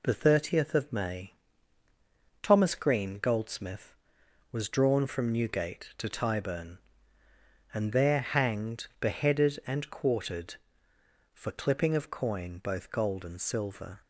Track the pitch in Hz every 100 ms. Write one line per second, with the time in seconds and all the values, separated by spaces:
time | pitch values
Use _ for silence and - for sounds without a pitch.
0 | - 110 151 151 - 165 147 151 123 110
1 | 92 92 98 _ _ _ _ _ _ _
2 | _ _ _ _ - 202 185 - 151 117
3 | 98 101 127 113 110 - 95 98 - _
4 | _ _ _ _ _ 117 104 - 135 139
5 | 139 - 120 113 113 98 87 - - -
6 | 110 - 113 110 95 87 85 87 _ _
7 | _ _ _ _ _ _ _ 107 107 123
8 | 143 147 120 147 127 104 110 113 - _
9 | 113 - 147 143 147 143 - 139 143 -
10 | 139 113 - 87 87 - _ _ _ _
11 | _ _ _ _ - - - 135 160 156
12 | - - 123 98 87 90 98 95 - -
13 | 107 95 87 87 - 113 104 - 92 92